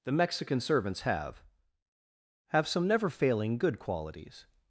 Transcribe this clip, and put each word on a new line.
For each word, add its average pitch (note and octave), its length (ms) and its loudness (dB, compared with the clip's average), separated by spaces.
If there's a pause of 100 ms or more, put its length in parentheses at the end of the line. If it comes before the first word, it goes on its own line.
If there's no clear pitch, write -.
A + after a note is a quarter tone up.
The C3 80 -4
Mexican D#3 480 0
servants G#2 420 0
have D#2 420 -2 (1040)
have D#3 200 2
some F3+ 200 0
never A3 200 2
failing A#2 520 2
good D3+ 180 2
qualities. D#2+ 680 -8 (240)